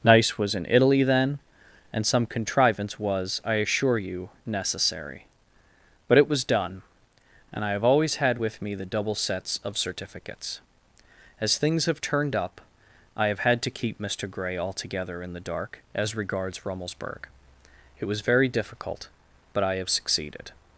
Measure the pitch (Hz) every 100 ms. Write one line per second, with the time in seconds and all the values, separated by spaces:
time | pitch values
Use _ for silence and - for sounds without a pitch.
0 | 120 113 113 - 104 104 82 123 131 139
1 | 131 131 135 143 _ _ - - _ 113
2 | 107 123 117 120 110 - 127 104 104 -
3 | 104 95 92 - - 110 104 - 135 117
4 | 92 90 92 - - 104 92 - - 85
5 | 73 67 - _ _ _ _ _ _ _
6 | _ 123 143 143 - 113 90 92 - _
7 | _ _ _ _ _ - 104 101 117 143
8 | 156 - 135 117 110 - 104 101 95 107
9 | 107 107 - 95 - - - 98 92 90
10 | 90 - - - - - _ _ _ _
11 | _ - - _ 110 - 151 160 170 156
12 | - 147 147 110 90 - - _ _ -
13 | _ - 107 101 120 120 120 - 117 -
14 | 104 - 98 98 92 90 92 - 101 95
15 | 92 87 90 87 90 85 95 - _ -
16 | 107 110 101 95 95 90 101 92 90 -
17 | - - - - - _ - - - -
18 | 98 107 113 123 135 120 101 - - -
19 | - _ _ _ _ 101 95 95 92 -
20 | - - 76 - - - _